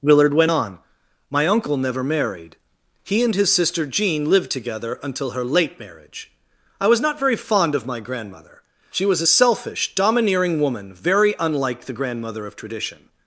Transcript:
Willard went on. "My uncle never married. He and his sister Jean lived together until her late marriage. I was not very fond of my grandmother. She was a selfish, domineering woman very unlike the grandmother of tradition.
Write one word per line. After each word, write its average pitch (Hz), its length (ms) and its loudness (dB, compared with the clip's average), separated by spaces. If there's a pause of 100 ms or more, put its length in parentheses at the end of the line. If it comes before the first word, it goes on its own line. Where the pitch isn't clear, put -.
Willard 147 300 8
went 160 180 4
on. 110 300 0 (500)
"My 143 160 0
uncle 170 320 2
never 127 280 -2
married. 110 500 -4 (480)
He 214 180 0
and 233 140 2
his 190 180 2
sister 165 320 0
Jean 156 460 -2
lived 175 180 4
together 117 540 -6
until 139 280 -4
her 123 120 -4
late 147 340 0
marriage. 82 540 -16 (480)
I 196 80 2
was 226 140 6
not 294 180 -2
very 269 160 2
fond 175 400 2
of 120 100 -2
my 123 140 -6
grandmother. 107 640 -12 (280)
She 190 140 -2
was 170 160 2
a 165 60 0
selfish, - 680 -2
domineering 190 640 0
woman 107 360 -4
very 196 440 2
unlike 139 460 -2
the 131 80 -8
grandmother 113 540 -6
of 101 80 -14
tradition. 101 560 -10 (160)